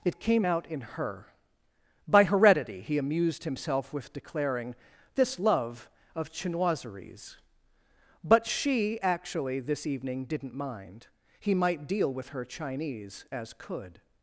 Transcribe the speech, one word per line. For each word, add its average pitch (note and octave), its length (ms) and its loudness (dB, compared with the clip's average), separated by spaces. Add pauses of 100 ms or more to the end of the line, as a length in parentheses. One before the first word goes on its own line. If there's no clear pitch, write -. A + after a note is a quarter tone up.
It F3 160 -2
came A3+ 280 4
out E3+ 220 0
in D3 140 -6
her A2 460 -6 (800)
by G3+ 180 10
heredity, E3 560 6
he D3 160 -2
amused D#3 480 0
himself C3+ 480 -2
with C#3+ 200 -6
declaring, C3 640 -4 (400)
this B3+ 240 2
love C3 520 0 (240)
of D#3+ 160 -4
chinoiseries; C#3+ 1040 -4 (880)
but A3+ 220 6
she A3+ 540 0
actually D#3 600 -2
this C#3+ 240 -4
evening C3 400 -4
didn't C3+ 300 -6
mind A2 520 -10 (320)
he G3+ 160 0
might F3 320 0
deal E3+ 260 0
with B2+ 160 -8
her B2+ 160 -6
Chinese C3 840 -8
as A#2 220 -8
could. G#2+ 480 -10 (220)